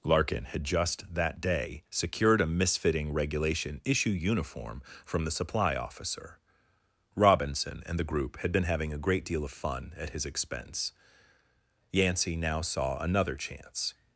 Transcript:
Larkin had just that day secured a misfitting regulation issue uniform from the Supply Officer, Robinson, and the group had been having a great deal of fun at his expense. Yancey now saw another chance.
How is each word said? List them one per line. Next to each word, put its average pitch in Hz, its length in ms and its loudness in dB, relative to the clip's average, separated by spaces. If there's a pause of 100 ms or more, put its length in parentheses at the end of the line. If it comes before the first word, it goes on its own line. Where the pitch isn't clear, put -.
Larkin 78 420 2
had - 180 -4
just 85 500 0
that 82 260 -2
day 85 520 -2
secured 110 500 4
a 80 60 4
misfitting 80 640 2
regulation 76 720 -2
issue 131 240 2
uniform 78 720 -2 (240)
from 80 200 -2
the 80 60 -2
Supply 90 440 0
Officer, - 640 -8 (760)
Robinson, 80 680 4
and 85 140 -2
the 85 40 0
group 76 360 -2
had - 120 -2
been 90 140 2
having 78 300 -2
a 73 40 -6
great 92 280 0
deal 80 180 -2
of 71 80 -4
fun 65 480 -8
at 78 140 -8
his 76 140 -6
expense. - 680 -6 (1000)
Yancey 90 440 2
now 80 260 -2
saw 67 400 -2
another 87 340 2
chance. - 600 -8 (200)